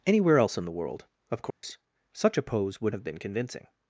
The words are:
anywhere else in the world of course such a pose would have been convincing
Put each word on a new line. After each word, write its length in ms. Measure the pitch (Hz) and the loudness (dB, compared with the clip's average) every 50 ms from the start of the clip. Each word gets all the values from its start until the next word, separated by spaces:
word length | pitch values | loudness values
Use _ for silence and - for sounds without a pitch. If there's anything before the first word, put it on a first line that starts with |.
| _ | _
anywhere 320 | 185 208 220 190 170 156 135 | 4 4 4 6 6 6 6
else 180 | 113 98 - | 6 4 2
in 80 | 98 87 | -4 -6
the 60 | 85 | -6
world 340 | 82 85 82 67 - - - _ _ _ _ _ | -6 -6 -6 -6 -8 -10 -14 _ _ _ _ _
of 120 | - - | -6 -6
course 360 | - - - _ - - - _ _ _ _ _ _ _ | -6 -10 -10 _ -16 -16 -16 _ _ _ _ _ _ _
such 260 | _ - - 214 - | _ 0 0 2 2
a 40 | 156 | 0
pose 400 | 131 - 120 107 98 98 98 - | -2 -2 -2 -2 -2 -2 -4 -2
would 140 | 113 107 | -4 -2
have 120 | 104 98 - | -2 -2 -8
been 140 | 80 76 - | -10 -10 -8
convincing 480 | - 101 98 113 127 120 - - - _ _ _ _ | -10 -6 -4 -4 -6 -6 -10 -16 -16 _ _ _ _